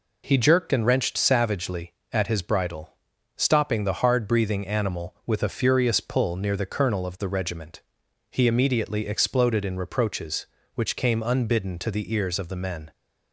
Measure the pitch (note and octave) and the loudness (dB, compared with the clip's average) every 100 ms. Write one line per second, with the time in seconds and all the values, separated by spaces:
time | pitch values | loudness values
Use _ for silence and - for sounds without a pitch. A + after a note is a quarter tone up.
0 | _ _ - C3+ C3 F3 - B2+ A2 C3 | _ _ 0 2 6 4 4 2 4 2
1 | - - - B2 A#2 G2 F2+ F2 F2 _ | 0 -2 2 2 2 -2 -2 -6 -6 _
2 | _ A2+ G2+ G#2+ - G2+ F2+ D#2+ D#2 _ | _ -2 0 -2 0 0 0 -6 -12 _
3 | _ _ _ - - D3+ D3 A2 G2 F2+ | _ _ _ -6 2 2 2 0 0 2
4 | B2 B2 G#2 A#2 G#2 G2+ F#2+ G#2+ G2+ F2 | 2 2 2 0 2 -2 -2 -2 -2 -4
5 | F2 _ - A2 G2+ - B2+ C3 B2 G#2+ | -8 _ -4 0 -2 2 2 4 2 0
6 | - C3+ G2 F2 G2+ G2 G2 - C3+ G2+ | -2 0 0 0 -2 -2 -4 0 0 0
7 | F2+ F2+ F#2+ F#2+ F2+ E2 E2 - _ _ | -4 -4 -4 -2 -4 -8 -12 -16 _ _
8 | _ _ _ - A#2+ A#2 C3+ B2 G2+ G#2 | _ _ _ 0 2 4 2 0 0 -4
9 | G2+ G#2 - B2+ B2 A2 F#2+ F#2 F2 - | -2 -2 0 2 2 2 -2 -4 -4 -2
10 | A2+ - E2 - - _ _ - A2+ - | -2 -2 -8 -8 -10 _ _ -4 -4 0
11 | B2 A2+ A2+ C3 A2+ A#2 F#2+ F2 - G2+ | 0 0 0 0 2 0 0 -4 -4 -4
12 | F2 G#2+ F#2 F2 E2+ F#2 F#2 E2 D#2 _ | -2 -2 -2 -4 -4 -4 -4 -6 -10 _
13 | _ _ _ | _ _ _